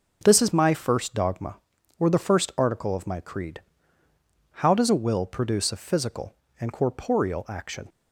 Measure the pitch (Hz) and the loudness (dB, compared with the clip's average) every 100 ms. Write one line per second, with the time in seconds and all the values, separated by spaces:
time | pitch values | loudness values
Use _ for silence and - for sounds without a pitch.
0 | _ _ 202 208 233 165 160 156 - 120 | _ _ 4 6 4 2 2 2 0 0
1 | - 110 92 95 92 - _ _ _ _ | 0 -2 -2 -4 -10 -12 _ _ _ _
2 | 170 170 - 196 - - 127 107 104 95 | 2 2 2 2 2 0 0 0 -4 -4
3 | 95 87 - 98 85 - _ _ _ _ | -4 -8 -8 -8 -8 -12 _ _ _ _
4 | _ _ _ _ _ - 156 202 233 175 | _ _ _ _ _ 0 2 4 4 2
5 | 113 104 92 - 120 107 - - - 135 | 2 0 -2 -4 -2 -2 -2 -6 -2 -2
6 | 123 - - _ _ _ 117 - 131 - | -2 -8 -14 _ _ _ -10 -2 -2 -2
7 | - 240 101 85 - 95 - - 95 _ | -2 0 0 -4 -8 -12 -10 -14 -14 _
8 | _ | _